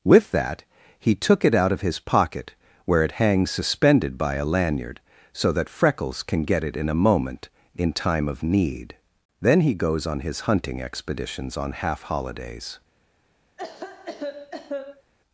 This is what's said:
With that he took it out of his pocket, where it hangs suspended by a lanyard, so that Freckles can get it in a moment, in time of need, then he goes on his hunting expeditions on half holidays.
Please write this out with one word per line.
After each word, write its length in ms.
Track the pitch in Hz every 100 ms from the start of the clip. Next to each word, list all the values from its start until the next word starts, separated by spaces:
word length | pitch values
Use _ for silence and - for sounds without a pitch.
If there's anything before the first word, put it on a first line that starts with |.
With 280 | 90 190 -
that 320 | 80 64 82 _ _ _ _
he 160 | -
took 300 | 101 - 196
it 100 | 156
out 160 | 110 92
of 100 | 92
his 180 | 95 -
pocket, 560 | - 113 87 71 - _ _ _
where 180 | - 85
it 100 | 78
hangs 380 | - 110 95 90
suspended 680 | - 85 - 147 143 76 65
by 180 | 76
a 100 | 69
lanyard, 560 | 73 90 85 71 60 64 _ _ _
so 180 | - 92
that 160 | 80 78
Freckles 540 | - 160 - 71 64
can 220 | - 85
get 180 | 78 87
it 140 | 78 69
in 120 | 76
a 60 |
moment, 540 | 78 107 90 65 64 - _ _ -
in 160 | 87
time 360 | - 95 80 73
of 140 | 69
need, 520 | 80 98 82 65 58 - _ _ _ _
then 200 | 104 170
he 140 | 156
goes 320 | 90 82 80 80
on 140 | 71
his 200 | 76 69
hunting 400 | - 98 - 65
expeditions 760 | 64 - - 67 62 - 65 71
on 160 | 69
half 300 | 69 90 76
holidays. 760 | - 76 65 58 60 58 - - _ _ _ _ _ _ _ - 349 - 392 - - - 285 - - 339 - 277 277 - _ _ _